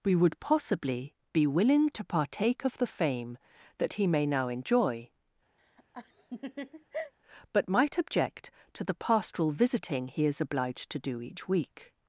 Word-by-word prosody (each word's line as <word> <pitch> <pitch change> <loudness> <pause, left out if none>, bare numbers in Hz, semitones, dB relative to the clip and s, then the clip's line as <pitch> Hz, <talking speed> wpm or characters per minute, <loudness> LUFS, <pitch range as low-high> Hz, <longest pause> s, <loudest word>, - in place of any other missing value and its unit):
We 195 -2 +4
would 175 -2 +4
possibly 145 - 0 0.2
be 155 -2 +4
willing 260 - +4
to 215 - -5
partake 205 - -1
of 265 - -1
the 245 - +2
fame 125 - -3 0.4
that - - -1
he 205 -2 +1
may 150 -4 +3
now 135 -3 +1
enjoy, 125 - 0 2.4
but 205 -3 +2
might 265 - +3
object 345 - -1 0.2
to - - -5
the - - -2
pastoral 195 -8 +2
visiting 150 - +1
he 150 +3 0
is 150 +2 +1
obliged 130 -4 -3
to - - -3
do 125 -3 -5
each 120 - -10
week. 185 -7 -3
160 Hz, 145 wpm, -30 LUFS, 135-220 Hz, 2.4 s, We